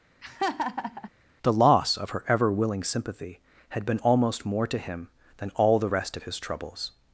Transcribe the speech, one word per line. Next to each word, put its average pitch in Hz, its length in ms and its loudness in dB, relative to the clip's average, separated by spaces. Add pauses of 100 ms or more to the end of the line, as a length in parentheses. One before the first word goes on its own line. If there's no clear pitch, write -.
(1400)
The 120 120 4
loss 113 420 6
of - 140 -10
her - 180 -4
ever 113 240 4
willing 101 320 -2
sympathy - 560 -8 (300)
had 107 160 -6
been 110 120 0
almost 120 460 2
more 104 220 0
to 117 120 -4
him 87 300 -10 (280)
than 101 180 -10
all 110 240 4
the 104 120 0
rest 95 280 -2
of 87 80 -12
his - 160 -10
troubles. - 540 -10 (200)